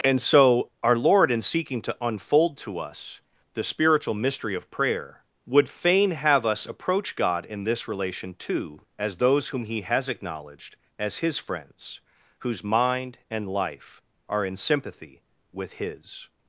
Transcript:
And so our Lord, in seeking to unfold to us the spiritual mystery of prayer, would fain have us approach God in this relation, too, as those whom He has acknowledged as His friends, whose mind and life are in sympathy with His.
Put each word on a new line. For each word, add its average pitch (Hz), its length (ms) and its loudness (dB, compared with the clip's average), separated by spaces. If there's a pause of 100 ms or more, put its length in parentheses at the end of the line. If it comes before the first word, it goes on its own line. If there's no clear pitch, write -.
And 135 160 4
so 127 500 6 (120)
our 120 160 4
Lord, 160 340 6
in 113 100 0
seeking 139 420 -2
to 120 180 -4
unfold 143 560 2
to 92 220 -8
us - 420 -12 (320)
the 113 100 -4
spiritual 151 520 0
mystery 110 400 -4
of - 160 -8
prayer, 92 520 -4 (220)
would 131 240 4
fain 190 420 2
have 143 340 2
us 107 200 0
approach 185 500 -4
God 87 300 0
in 101 180 -8
this 113 240 -2
relation, 95 460 -6
too, 92 480 -6 (160)
as 101 200 -4
those 131 320 2
whom 123 160 -6
He 110 160 -6
has 123 280 -2
acknowledged 78 680 -10 (220)
as 104 200 -4
His 165 200 -2
friends, - 640 -10 (380)
whose 117 240 -4
mind 123 540 0 (120)
and 107 180 -4
life 92 540 -4 (280)
are 104 160 0
in 95 100 -4
sympathy 104 640 -4 (300)
with 95 220 -8
His. 78 560 -10 (180)